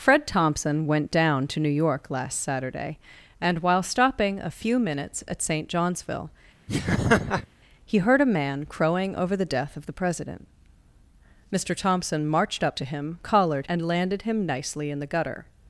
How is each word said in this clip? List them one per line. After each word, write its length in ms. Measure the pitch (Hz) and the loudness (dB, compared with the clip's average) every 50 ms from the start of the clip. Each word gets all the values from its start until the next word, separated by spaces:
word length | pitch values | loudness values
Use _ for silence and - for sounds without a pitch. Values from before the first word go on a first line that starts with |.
Fred 240 | - - 269 311 294 | 8 6 6 6 4
Thompson 600 | - - 190 165 156 147 - - 156 147 151 156 | 0 2 2 4 4 2 0 0 0 0 0 2
went 240 | 147 151 151 147 - | 2 2 0 0 2
down 340 | - 165 165 160 147 131 135 143 | 2 4 4 4 2 2 0 -2
to 100 | - 160 | -2 0
New 100 | 156 147 | 0 0
York 380 | 143 147 160 160 131 139 - - | 2 2 2 2 0 0 -4 -6
last 340 | 143 127 127 131 - - - | -6 -6 -4 -4 -6 -6 -4
Saturday 540 | - 135 131 131 127 - - 143 156 151 - _ - - - - - - _ | -4 -4 -4 -4 -6 -8 -8 -8 -8 -10 -12 _ -20 -20 -20 -20 -20 -12 _
and 200 | 170 175 180 165 | 0 0 0 2
while 240 | 170 180 180 190 180 | 2 4 4 4 2
stopping 560 | - - - 247 269 262 - 214 196 196 196 | 0 2 2 2 2 4 0 0 0 0 -4
a 100 | - 160 | -6 -8
few 300 | - - - 220 240 254 | -8 -4 -2 0 2 2
minutes 440 | 233 170 147 143 143 - - - - | 2 0 -2 -4 -6 -6 -10 -12 -8
at 160 | - - - - | -8 -6 -6 -2
Saint 260 | - 160 151 - - | -2 -2 -2 -2 -2
Johnsville, 600 | - 175 175 180 180 - - - - - - 156 - _ - - _ _ _ - - - - - - - - - 233 - - - - - - _ _ _ - - - _ - | -2 0 0 0 -2 -4 -6 -8 -8 -8 -8 -10 -14 _ -20 -20 _ _ _ -4 -4 -2 0 0 0 2 4 4 4 4 2 -2 -4 -4 -4 _ _ _ -20 -20 -20 _ -6
he 140 | - - 208 | 0 2 2
heard 240 | 175 226 254 269 | 4 6 4 6
a 140 | 285 262 208 | 6 4 4
man 280 | 156 143 139 139 139 151 | 2 2 0 -2 -4 -8
crowing 500 | - - - 165 160 170 185 190 196 - | -10 -2 0 2 2 2 0 -2 -2 -2
over 200 | - 185 175 202 | -2 -2 -2 0
the 80 | 190 190 | -2 -2
death 320 | 180 139 127 139 147 - | 0 0 -2 -2 -4 -8
of 100 | 151 147 | -12 -12
the 60 | - | -12
President. 540 | 143 - 185 180 165 - 143 139 - - - _ _ _ - - - _ _ - _ - - _ _ - - - - - _ - | -8 -2 -2 -2 -2 -2 -6 -10 -10 -14 -16 _ _ _ -20 -20 -20 _ _ -20 _ -20 -20 _ _ -20 -20 -20 -20 -20 _ -4
Mister 240 | 202 180 - - 175 | -4 -2 -2 -2 -4
Thompson 540 | - - 196 185 180 170 - 160 156 151 151 | 0 2 2 2 2 0 -2 -2 -2 0 2
marched 340 | 156 160 208 - - - | 2 2 2 0 0 -2
up 160 | 180 147 - | -2 -2 0
to 100 | - 139 | -2 -6
him, 340 | 123 - 143 143 156 170 - - | -6 -6 -6 -6 -6 -8 -10 -4
collared 440 | - 226 208 185 165 151 135 135 - | 2 4 4 4 4 0 -2 -2 -2
and 180 | 175 170 165 | -2 -2 0
landed 360 | 165 170 175 180 185 202 190 | 0 0 0 0 0 -2 -4
him 220 | - 226 226 220 196 | -2 -2 -2 0 0
nicely 460 | 160 135 131 143 - - 151 151 147 | 0 -2 -2 -4 -6 -6 -4 -4 -4
in 80 | 143 143 | -4 -4
the 80 | 143 | -4
gutter. 400 | 139 - 165 156 135 - - 165 - _ _ - | -2 -2 -2 -2 -2 -6 -10 -14 -20 _ _ -20